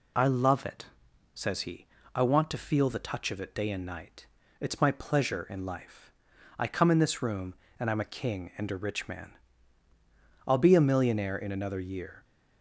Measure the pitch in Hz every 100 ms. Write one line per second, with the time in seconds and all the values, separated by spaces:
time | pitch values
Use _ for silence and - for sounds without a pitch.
0 | _ - 135 127 131 135 - - - _
1 | _ _ _ - 110 92 - - _ _
2 | - - 123 147 156 - - 147 139 113
3 | - - - 98 92 - 107 95 90 85
4 | 82 - - _ _ _ 139 - 147 135
5 | - 147 127 90 85 98 92 87 - -
6 | - _ _ _ - - 117 - 170 160
7 | 156 - 120 98 92 - _ _ 117 107
8 | 104 - 127 98 90 - 104 95 101 -
9 | - 87 87 - _ _ _ _ _ _
10 | _ _ _ _ - 131 170 185 139 135
11 | 123 107 98 98 104 98 98 95 92 95
12 | 85 - _ _ _ _